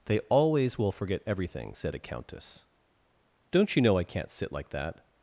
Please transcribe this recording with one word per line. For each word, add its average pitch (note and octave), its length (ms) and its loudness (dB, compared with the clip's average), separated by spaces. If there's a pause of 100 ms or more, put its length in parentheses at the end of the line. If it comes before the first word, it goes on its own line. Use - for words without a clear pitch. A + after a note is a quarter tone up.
"They G#2+ 140 2 (100)
always C#3+ 480 4
will G#2 140 2
forget F#2+ 340 -4
everything!" F2 500 -6
said - 220 -6
a D#2 40 -8
countess. - 680 -12 (840)
"Don't G3+ 240 4
you D3+ 60 6
know G#2+ 160 6
I F2 60 2
can't - 280 -6
sit - 200 -6
like C#2+ 180 -8
that?" D2 360 -8 (180)